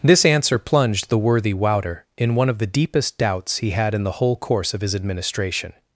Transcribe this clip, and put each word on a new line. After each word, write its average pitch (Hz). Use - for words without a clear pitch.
This 170
answer 151
plunged 117
the 117
worthy 110
Wouter 98
in 117
one 131
of 120
the 110
deepest 139
doubts 95
he 113
had 107
in 104
the 98
whole 123
course -
of 98
his 101
administration. 92